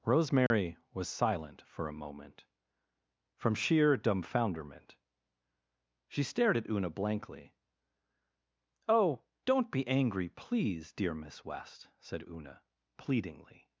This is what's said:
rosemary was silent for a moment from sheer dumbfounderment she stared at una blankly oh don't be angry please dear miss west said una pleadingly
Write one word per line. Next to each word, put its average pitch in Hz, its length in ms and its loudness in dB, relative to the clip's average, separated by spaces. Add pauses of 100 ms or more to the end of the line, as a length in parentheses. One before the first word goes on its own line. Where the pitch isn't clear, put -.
rosemary 123 720 2 (180)
was 90 120 -4
silent 82 540 -2
for - 260 -8
a 76 60 -8
moment 73 520 -14 (880)
from 110 180 0
sheer 151 420 4
dumbfounderment 90 1000 -2 (1120)
she - 160 -2
stared 214 340 2
at 113 100 -2
una 98 220 0
blankly 82 640 -4 (1300)
oh 196 340 4 (240)
don't 262 260 2
be 131 160 0
angry 117 400 2
please 101 640 -4
dear 87 220 -2
miss 76 320 -12
west - 540 -12
said - 280 -10
una 76 360 -14 (340)
pleadingly 98 680 -6 (140)